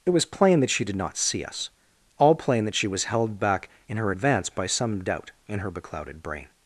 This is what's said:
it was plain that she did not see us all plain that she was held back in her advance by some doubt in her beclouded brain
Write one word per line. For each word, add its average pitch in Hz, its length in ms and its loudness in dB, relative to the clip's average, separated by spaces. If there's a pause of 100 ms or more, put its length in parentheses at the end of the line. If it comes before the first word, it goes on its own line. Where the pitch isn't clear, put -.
it 180 60 4
was 175 140 4
plain 185 360 6
that 127 100 2
she - 140 0
did 101 120 -4
not 87 200 -4
see - 280 -2
us - 260 -10 (480)
all 147 160 6
plain 123 300 0
that 107 100 -4
she - 140 -2
was 95 160 -2
held 113 360 -2
back 98 280 0 (200)
in 107 80 -6
her 110 160 0
advance 98 400 0
by 92 180 -4
some 107 360 -2
doubt 90 280 -6 (160)
in 104 120 -4
her 95 120 -4
beclouded 80 500 -12
brain 76 260 -10 (180)